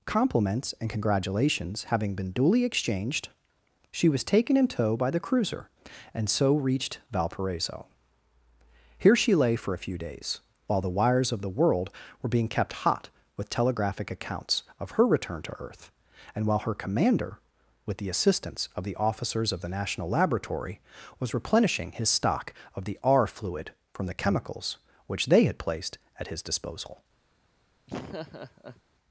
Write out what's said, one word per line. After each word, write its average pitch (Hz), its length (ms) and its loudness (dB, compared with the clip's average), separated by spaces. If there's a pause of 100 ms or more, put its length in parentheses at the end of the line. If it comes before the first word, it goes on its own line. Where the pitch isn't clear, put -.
Compliments 123 760 0
and 113 80 -4
congratulations 101 960 0
having 104 300 0
been 95 160 -4
duly 180 340 4
exchanged, 113 640 -2 (640)
she - 180 2
was 139 140 0
taken 233 340 2
in 269 100 6
tow 113 300 0
by 127 140 0
the 170 80 -2
cruiser, - 500 -2 (440)
and 110 160 -2
so 139 260 4
reached 135 440 -2 (120)
Valparaiso. 92 760 -2 (1080)
Here 214 180 10
she 220 200 4
lay 123 200 4
for 101 180 -4
a 87 80 -4
few 92 160 -6
days - 440 -8 (260)
while 98 140 2
the 92 80 -2
wires 123 420 4
of 101 100 -4
the 101 80 -4
world 98 400 2 (320)
were 123 80 -4
being 113 180 2
kept - 260 0
hot - 360 0 (260)
with - 140 -6
telegraphic 107 600 0
accounts - 540 -6 (160)
of - 120 -8
her 226 140 6
return 117 360 0
to - 180 -10
Earth, - 320 -12 (420)
and 107 120 -2
while 107 140 4
her 110 140 -2
Commander, 110 680 0 (460)
with 101 120 -4
the 98 120 -4
assistance - 680 -2
of 92 80 -4
the 98 120 -6
officers 110 560 -2
of 90 100 -6
the 87 80 -6
National 95 400 -4
Laboratory, 101 680 -2 (400)
was - 140 -4
replenishing 147 580 2
his - 180 -2
stock - 440 0 (200)
of 95 120 -8
the 101 180 -6
R. 131 240 6
Fluid 90 440 -8 (220)
from 98 120 -4
the 90 80 -4
chemicals - 640 -2 (300)
which - 180 -4
they 160 180 8
had 147 140 0
placed 82 400 -4 (200)
at - 100 -8
his 82 140 -8
disposal. - 640 -8 (2000)